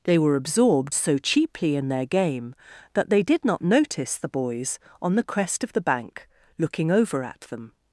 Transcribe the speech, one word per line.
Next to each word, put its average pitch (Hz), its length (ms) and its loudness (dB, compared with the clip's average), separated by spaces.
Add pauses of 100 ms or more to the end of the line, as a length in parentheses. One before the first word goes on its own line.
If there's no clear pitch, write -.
They 175 140 4
were 151 180 4
absorbed 143 600 2
so 143 260 0
cheaply 185 560 0
in 135 140 -2
their 131 160 -2
game 131 500 -2 (380)
that - 160 -2
they 202 140 4
did 302 200 2
not 214 180 0
notice 190 560 0
the 156 120 -8
boys 123 500 -4 (220)
on 180 140 0
the 233 80 2
crest - 400 -4
of 247 100 -8
the 214 80 0
bank 123 460 -4 (300)
looking 165 340 -2
over 190 320 0
at - 180 -12
them. 117 320 -14 (200)